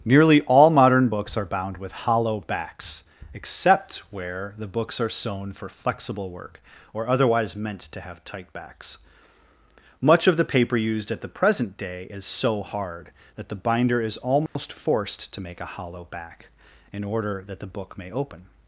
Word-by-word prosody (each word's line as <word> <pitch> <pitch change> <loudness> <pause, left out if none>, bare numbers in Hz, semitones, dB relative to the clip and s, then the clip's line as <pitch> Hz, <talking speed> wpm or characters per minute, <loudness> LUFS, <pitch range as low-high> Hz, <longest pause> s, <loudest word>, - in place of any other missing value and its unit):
Nearly 150 +5 +8
all 140 +5 +8
modern 130 -3 +7
books 105 -2 -4
are 110 -3 -2
bound 95 0 -5
with 95 0 -11
hollow 115 -3 -1
backs, - - -7 0.3
except - - +3
where 95 +1 -8
the 110 0 -9
books 115 +4 -4
are 115 - 0
sewn 100 -2 -3
for - - -12
flexible 100 -2 -6
work 90 0 -16 0.3
or 110 +2 -6
otherwise 115 -6 +2
meant 105 -3 -7
to 80 - -12
have - - -15
tight - - -13
backs. - - -10 1.0
Much 160 +5 +6
of 175 - +3
the 165 - +3
paper 125 -2 +2
used 110 -1 -2
at - - -5
the - - -9
present 125 - 0
day 90 -2 -9
is 100 -2 -6
so 105 +1 +2
hard, 90 -6 -9 0.2
that 100 - -13
the 105 - -7
binder 120 +4 +1
is 110 -2 -3
almost 145 +3 -2
forced - - -3
to - - -8
make 90 -2 -12
a - - -7
hollow 90 -2 -12
back, 85 -1 -14 0.4
in 100 +1 -8
order 105 -2 -4
that 100 -1 -12
the 105 - -10
book 95 0 -12
may 95 -2 -13
open. 105 -9 -8
105 Hz, 175 wpm, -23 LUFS, 95-120 Hz, 1.0 s, Nearly